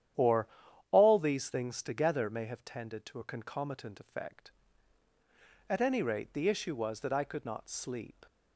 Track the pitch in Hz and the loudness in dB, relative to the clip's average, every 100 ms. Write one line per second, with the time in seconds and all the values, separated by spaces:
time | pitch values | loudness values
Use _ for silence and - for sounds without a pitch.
0 | _ - 120 113 107 - - - _ 190 | _ 2 4 4 0 -12 -20 -20 _ 8
1 | 214 214 151 139 - 131 123 117 - 117 | 8 8 4 -2 -4 -4 -4 -6 -8 0
2 | 156 143 107 113 113 127 - 135 113 110 | 0 2 -2 -4 -6 -10 -10 -12 -10 -12
3 | - 123 113 123 - 143 143 131 110 98 | -12 -12 -10 -10 -8 -6 -6 -8 -12 -16
4 | - - 82 - - _ _ _ _ _ | -10 -8 -8 -14 -20 _ _ _ _ _
5 | _ _ _ _ - - _ 202 254 254 | _ _ _ _ -20 -20 _ 0 2 2
6 | 131 107 - 147 175 208 - 131 110 110 | 0 -2 -4 -2 0 0 -4 -4 -4 -4
7 | 131 135 139 151 - 107 - - - 123 | -2 -2 -2 -8 -8 -10 -10 -10 -8 -8
8 | - - - _ _ | -8 -16 -20 _ _